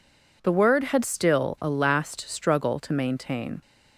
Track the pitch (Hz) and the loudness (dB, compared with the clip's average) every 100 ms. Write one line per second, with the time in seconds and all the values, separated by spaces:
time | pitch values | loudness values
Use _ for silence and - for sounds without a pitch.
0 | _ _ _ _ 185 180 214 277 269 269 | _ _ _ _ 0 4 4 4 2 0
1 | - - 170 143 131 - 156 143 139 143 | -2 0 2 4 0 -4 -4 0 2 2
2 | 156 - - - - 147 127 147 - 143 | -2 -12 -12 -4 0 2 0 -4 -4 -2
3 | 127 131 - 123 117 - _ _ _ | -2 -4 -6 -6 -6 -10 _ _ _